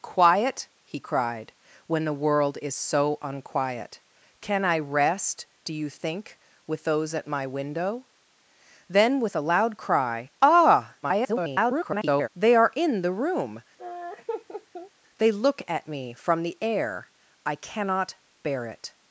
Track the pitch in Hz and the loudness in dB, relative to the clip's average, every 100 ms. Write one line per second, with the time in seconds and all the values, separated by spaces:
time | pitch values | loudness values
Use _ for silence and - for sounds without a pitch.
0 | - - 170 185 247 - - _ _ 143 | -4 4 6 6 0 -4 -16 _ _ -12
1 | - 143 120 117 110 _ _ - - 160 | -2 -2 -2 -6 -12 _ _ -20 -4 -2
2 | 156 143 151 147 143 143 143 - - 147 | 0 0 2 4 2 -2 -8 -8 -2 2
3 | 147 147 143 139 - 143 131 120 92 - | 2 -2 -6 -8 -4 -2 -2 -4 -10 -16
4 | _ _ _ _ - 202 190 165 143 143 | _ _ _ _ -4 0 2 0 0 2
5 | 147 196 - - - _ - 156 151 - | 2 2 -6 -8 -14 _ -10 -6 -6 -6
6 | 160 170 - - _ _ - 156 - 156 | -6 -6 -12 -20 _ _ -8 -4 0 0
7 | 156 160 - 143 135 139 139 151 185 240 | 0 -6 -4 -6 -4 -6 -6 -4 -4 -4
8 | - _ _ _ _ _ _ - _ 185 | -12 _ _ _ _ _ _ -20 _ 4
9 | 226 277 220 165 147 175 226 214 - 160 | 4 2 0 -2 2 2 2 -2 0 2
10 | 123 117 127 _ 277 339 311 147 113 - | 2 -4 -8 _ 6 8 8 6 2 -8
11 | 143 202 247 208 165 135 233 277 - 202 | -2 0 0 -2 -2 0 0 0 -2 -2
12 | 147 143 127 175 220 233 226 - 339 214 | 0 0 0 2 4 6 4 2 0 0
13 | 180 185 294 339 123 107 _ _ 359 349 | -2 -2 -2 -2 -4 -8 _ _ -14 -12
14 | 349 403 - 453 - 392 _ 349 381 _ | -12 -12 -8 -10 -10 -16 _ -18 -18 _
15 | _ _ 226 202 262 - - 160 - 147 | _ _ 0 2 0 -2 -6 -6 -6 -10
16 | 127 123 - 165 170 - 226 208 120 92 | -10 -6 -2 0 -2 -4 -4 -2 -4 -6
17 | - _ _ _ 151 151 - 220 196 190 | -14 _ _ _ -8 -8 -10 -6 -4 -2
18 | 185 - _ _ 151 135 117 - - _ | -4 -10 _ _ -6 -6 -8 -12 -18 _
19 | _ | _